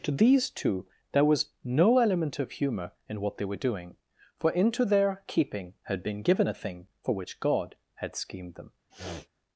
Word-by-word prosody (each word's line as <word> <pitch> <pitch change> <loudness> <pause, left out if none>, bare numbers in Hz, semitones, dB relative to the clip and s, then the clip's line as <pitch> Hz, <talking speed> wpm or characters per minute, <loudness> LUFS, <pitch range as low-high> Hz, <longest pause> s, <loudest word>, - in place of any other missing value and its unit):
To 150 - -1
these 255 - +5
two 95 -3 -2 0.2
there 140 +1 +5
was 150 -1 +3
no 165 - +5
element 175 - +1
of 140 - -3
humor 115 -11 -3
in 105 -1 -7
what 105 0 -3
they 100 - -3
were 100 +1 -4
doing, 100 -8 -4 0.4
for 160 0 +3
into 225 +8 +2
their 200 -2 +2
keeping 105 - -2
had 95 -3 -4
been 105 +2 -5
given 180 - +3
a 105 - -1
thing 90 -2 -9 0.2
for 125 - +1
which 95 -3 -8
God - - 0 0.2
had - - -8
schemed 90 -2 -7
them. - - -15
130 Hz, 180 wpm, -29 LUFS, -, 0.4 s, these